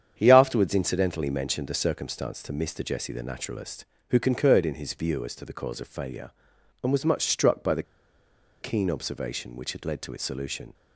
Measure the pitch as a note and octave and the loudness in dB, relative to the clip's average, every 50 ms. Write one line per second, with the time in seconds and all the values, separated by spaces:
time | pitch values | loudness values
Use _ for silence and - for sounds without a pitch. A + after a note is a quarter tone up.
0 | _ _ _ - G#2+ A#2 B2+ C3 C#3 - - A#2 G2 - - G2 F#2 - F#2 F2 | _ _ _ 4 8 10 10 10 10 8 4 2 2 4 2 0 2 2 0 0
1 | F#2+ F2+ - E2 D2+ C#2+ C2+ C#2 C#2 C#2 - - C#2+ C2 D2 - - E2 D#2+ - | 0 0 0 -2 -2 -2 -2 -2 -2 -2 -4 -4 -4 -4 -4 0 0 0 0 -2
2 | C#2+ B1+ - - - A1+ G1+ - - - C#2+ D2 D#2+ D#2 - - C#2 - C#2 - | -6 -10 -8 -8 -8 -8 -8 -10 -10 -8 -4 -4 -4 -4 -4 -8 -6 -4 -4 -6
3 | - - A#1+ A#1+ A#1 B1+ B1+ - - - A#1+ A1 - - - - - _ _ _ | -6 -8 -8 -8 -6 -8 -8 -8 -8 -8 -8 -10 -10 -12 -14 -16 -18 _ _ _
4 | _ _ - A#2+ - C3+ B2+ - - C#3 B2 G2 D#2+ D#2+ C#2+ D2 D2 C#2 - - | _ _ 2 2 4 2 0 4 6 6 6 6 6 2 -4 -4 -8 -8 -6 -4
5 | E2 E2 D2+ C2+ A#1+ A#1+ - - C#2 C#2 - - - B1 A#1 - B1 - - - | -2 -2 0 -2 -4 -6 -8 -10 -12 -12 -10 -8 -8 -8 -6 -8 -12 -10 -8 -8
6 | C#2 C2 B1 G#1 - - _ _ _ _ _ _ _ _ _ _ - C3 C#3 C3+ | -8 -8 -8 -10 -12 -14 _ _ _ _ _ _ _ _ _ _ -2 0 0 2
7 | D3+ D#3+ D#3 - - - - - - B2 - - - F2+ D#2 D2+ D#2+ _ _ _ | 2 0 0 0 0 -4 -2 2 2 0 0 2 0 0 0 0 -2 _ _ _
8 | _ _ _ _ _ _ _ _ _ _ _ _ - - - G#2+ G2 F2+ D#2 C2+ | _ _ _ _ _ _ _ _ _ _ _ _ -8 -4 -2 0 0 0 -2 -2
9 | - - - B1+ C2+ A#1+ B1 - - B1 A#1+ A#1+ - - - - - E2 D2+ C#2+ | -4 -8 -6 -4 -6 -6 -6 -8 -8 -10 -10 -8 -8 -8 -8 -6 -4 -4 -4 -4
10 | - - B1 - - - C2+ C2 C#2 C#2 - - B1+ A1 - _ _ _ _ | -6 -10 -8 -8 -6 -6 -4 -4 -4 -6 -6 -8 -10 -14 -16 _ _ _ _